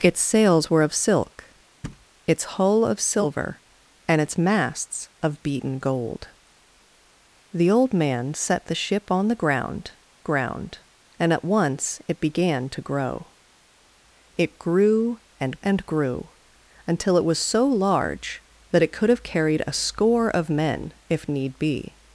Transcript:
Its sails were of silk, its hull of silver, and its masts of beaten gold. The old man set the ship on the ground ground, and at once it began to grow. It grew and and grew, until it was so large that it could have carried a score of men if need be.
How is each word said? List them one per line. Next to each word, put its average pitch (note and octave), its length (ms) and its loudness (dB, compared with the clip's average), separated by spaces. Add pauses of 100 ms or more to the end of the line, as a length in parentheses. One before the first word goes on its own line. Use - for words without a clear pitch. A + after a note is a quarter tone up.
Its F3 160 4
sails F#3+ 480 4
were D#3+ 140 4
of D3+ 140 0
silk, - 580 0 (720)
its - 300 -2
hull G#3 260 4
of G#3+ 160 0
silver, - 640 -2 (480)
and D#3 140 4
its D3 160 -2
masts E3+ 720 -2 (100)
of D3+ 220 -4
beaten C#3 340 -4
gold. C3 520 -4 (1200)
The E3+ 160 2
old B3 240 4
man C#3 400 0
set - 320 -2
the E3 100 -4
ship - 360 -4
on F#3+ 160 2
the A#3 80 0
ground - 560 -2 (300)
ground, - 580 -4 (420)
and E3 140 4
at - 100 -2
once E3 640 -2
it - 140 -4
began D3+ 480 -2
to - 120 -10
grow. C3+ 500 -6 (1040)
It E3 200 -2
grew A3 640 2 (180)
and C3+ 240 -4
and G3 240 0
grew, D3 440 -4 (540)
until F3 320 0
it D#3 80 4
was D#3+ 140 2
so A#3 280 0
large F#3+ 760 -2 (300)
that E3+ 100 6
it D#3+ 100 2
could G#3+ 160 0
have A#3+ 140 2
carried D#3 440 0
a C#3+ 60 -8
score A3+ 580 0
of E3 180 0
men D3+ 460 -2 (140)
if D#3+ 200 -2
need C3+ 320 -4
be. - 360 -4 (180)